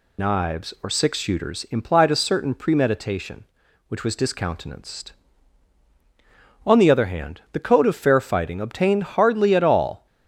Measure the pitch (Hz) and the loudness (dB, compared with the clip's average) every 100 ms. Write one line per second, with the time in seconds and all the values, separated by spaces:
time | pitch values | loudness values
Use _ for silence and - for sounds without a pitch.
0 | _ - 98 101 87 82 - - 101 - | _ -4 -2 0 -2 -6 -10 -12 -8 -2
1 | 151 - - 87 - 92 - 117 - 165 | -2 -2 -4 -4 -4 -10 -8 -8 0 2
2 | 156 151 - 190 139 - - 151 127 104 | 4 2 -2 -2 -2 -4 0 2 2 -2
3 | - 98 - - - _ _ _ _ 110 | -4 -8 -8 -18 -20 _ _ _ _ -6
4 | 113 - 127 - 87 87 - - - - | -6 -2 -4 -2 -6 -6 -12 -14 -16 -16
5 | - _ _ _ _ _ _ _ _ _ | -18 _ _ _ _ _ _ _ _ _
6 | _ _ _ _ _ _ - 233 175 127 | _ _ _ _ _ _ 2 6 6 4
7 | 101 85 69 85 _ 156 - 240 240 - | 2 -4 -8 -14 _ -10 2 4 4 2
8 | 139 135 - 90 85 87 113 - 185 202 | 2 2 2 -2 -2 -6 -10 -2 0 0
9 | 180 - 226 220 208 185 170 104 64 - | -2 2 2 2 2 4 4 2 0 -8
10 | _ _ | _ _